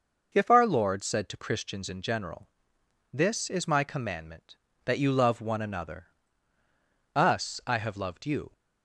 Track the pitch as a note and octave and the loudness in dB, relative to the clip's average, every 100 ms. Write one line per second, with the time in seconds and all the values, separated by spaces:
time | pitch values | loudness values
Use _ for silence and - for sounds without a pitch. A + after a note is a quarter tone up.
0 | _ _ _ G3 - A#3+ A#3+ C3+ G2+ G2 | _ _ _ 0 8 6 8 4 2 0
1 | - A2 G2 - - A2 - G2 F#2+ F#2+ | -2 -4 -4 -12 -4 -4 -4 -10 -8 -8
2 | F#2+ A2+ F2+ - - _ _ _ _ _ | -4 -4 -6 -12 -16 _ _ _ _ _
3 | _ B2+ F3+ A3+ - F#3 E3 C#3+ C#3+ C#3+ | _ 0 0 0 -4 -4 2 0 0 -4
4 | A2+ E2 D#2+ D#2+ _ _ _ _ - B2 | -6 -6 -10 -18 _ _ _ _ -4 2
5 | C#3 C3 A#2+ A#2 A2 A2 G#2+ F#2+ D#2 D#2+ | 2 4 4 2 -4 -4 -4 -6 -8 -12
6 | _ _ _ _ _ _ _ _ _ _ | _ _ _ _ _ _ _ _ _ _
7 | _ D3 E3+ G#2 - - - A#2+ A2 G2 | _ 2 2 2 -4 -8 -4 -2 -2 -4
8 | F#2+ F2 D3 C3 - _ _ _ | -6 -6 -4 -4 -6 _ _ _